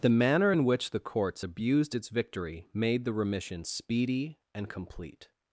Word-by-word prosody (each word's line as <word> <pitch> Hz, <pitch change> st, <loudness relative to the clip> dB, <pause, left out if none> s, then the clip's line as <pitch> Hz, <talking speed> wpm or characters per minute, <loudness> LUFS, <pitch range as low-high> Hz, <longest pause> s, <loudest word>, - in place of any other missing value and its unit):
The 125 Hz, -, +5 dB
manner 135 Hz, +12 st, +6 dB
in 170 Hz, -7 st, +5 dB
which 125 Hz, 0 st, +2 dB
the -, -, -3 dB
courts -, -, -2 dB
abused 125 Hz, -, +1 dB
its 120 Hz, -2 st, -4 dB
victory 90 Hz, -7 st, -4 dB
made 115 Hz, +3 st, +1 dB
the 115 Hz, -, -1 dB
remission 95 Hz, -5 st, -3 dB
speedy 130 Hz, -, -2 dB
and 105 Hz, 0 st, -7 dB
complete. 90 Hz, -4 st, -12 dB
115 Hz, 165 wpm, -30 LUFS, 100-130 Hz, -, manner